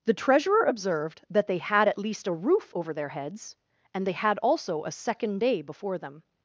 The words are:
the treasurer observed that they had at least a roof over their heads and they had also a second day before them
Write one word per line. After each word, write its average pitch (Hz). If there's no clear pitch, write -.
the 220
treasurer 381
observed 180
that 202
they 180
had 208
at 202
least 208
a 180
roof 233
over 165
their 147
heads 147
and 190
they 190
had 208
also 226
a 160
second 214
day 220
before 170
them 147